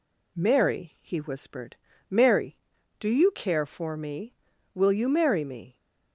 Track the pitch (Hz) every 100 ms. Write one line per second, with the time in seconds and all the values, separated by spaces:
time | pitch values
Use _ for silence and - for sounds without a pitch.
0 | _ _ _ 170 190 269 165 117 170 _
1 | _ 165 147 135 - 131 120 - _ _
2 | _ 196 254 190 127 _ _ _ _ _
3 | 208 247 381 403 202 160 147 - 160 156
4 | 151 147 233 _ _ _ _ 185 196 202
5 | 254 302 320 180 143 127 107 _ _ _
6 | _